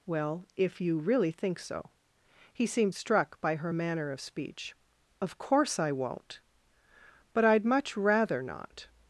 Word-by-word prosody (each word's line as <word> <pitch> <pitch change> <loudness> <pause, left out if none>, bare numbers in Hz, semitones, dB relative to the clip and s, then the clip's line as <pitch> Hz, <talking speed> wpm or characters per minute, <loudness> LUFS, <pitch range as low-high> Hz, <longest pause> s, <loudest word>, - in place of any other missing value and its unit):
'Well, 160 0 -3
if 185 0 -1
you 170 -2 +1
really 190 +2 +2
think 180 0 -4
so,' - - -9 0.6
he 245 - 0
seemed 210 -4 +1
struck 205 0 +1
by 155 -2 +1
her 165 +2 -4
manner 165 -3 -2
of 135 - -8
speech, - - -9 0.5
'of - - -5
course 275 -7 +2
I 155 -3 +1
won't: 130 -3 -6 0.9
but 225 - +4
I'd 220 0 +7
much 265 0 +2
rather 210 - +3
not. 130 - -12
180 Hz, 150 wpm, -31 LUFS, 160-220 Hz, 0.9 s, I'd